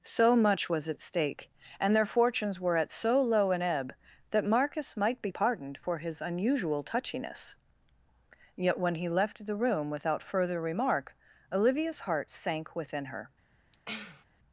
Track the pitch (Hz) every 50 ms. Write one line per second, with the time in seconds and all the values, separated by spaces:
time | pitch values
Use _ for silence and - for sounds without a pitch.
0 | - - - - 226 233 240 240 220 208 196 - - - 170 156 143 160 151 -
1 | - - - 175 156 143 - - - _ _ _ - - - - - 196 214 220
2 | 214 208 - 240 233 240 233 - 220 208 190 180 185 180 170 165 156 - - -
3 | - 226 247 277 269 233 226 214 202 190 180 175 175 180 165 139 131 131 - _
4 | _ - - - - _ - 214 - 208 220 240 269 294 - 320 277 - - 208
5 | 202 226 254 - - 202 - - 202 240 240 165 143 139 139 - - 180 170 151
6 | 156 170 156 - 151 175 175 175 190 240 285 254 196 160 151 147 147 - - 247
7 | - - - 131 - - - - - - - _ _ _ _ _ _ _ _ _
8 | _ _ _ _ _ _ - _ - _ _ - 180 180 - - 180 175 170 160
9 | 180 170 170 180 202 214 - - 208 208 208 202 233 262 208 156 147 147 147 147
10 | - 165 151 - - - - 190 180 175 180 170 165 165 160 - 175 269 185 143
11 | 135 - - _ _ _ - _ _ _ - 196 208 254 262 294 320 330 311 -
12 | - 196 165 147 - - - - - 185 160 156 160 - - 170 151 - - 147
13 | 139 131 120 104 113 - _ _ _ _ _ _ _ _ _ _ _ - 214 220
14 | 214 185 147 - _ _ _ _ _ _